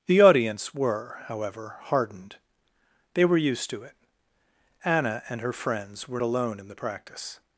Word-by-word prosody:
The 185 +3 +7
audience 120 - +7
were, 120 -5 -2
however, 110 -1 -8
hardened; 105 -8 -2 0.8
they 180 - +6
were 175 -1 +5
used 140 -7 0
to - - -8
it. - - -18 0.9
Anna 160 -11 +1
and 120 -2 -7
her 120 +1 -3
friends 100 -5 -5
were 125 -1 -6
alone 120 -2 -1
in 100 0 -16
the 100 - -15
practice. - - -9
120 Hz, 150 wpm, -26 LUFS, 105-140 Hz, 0.9 s, The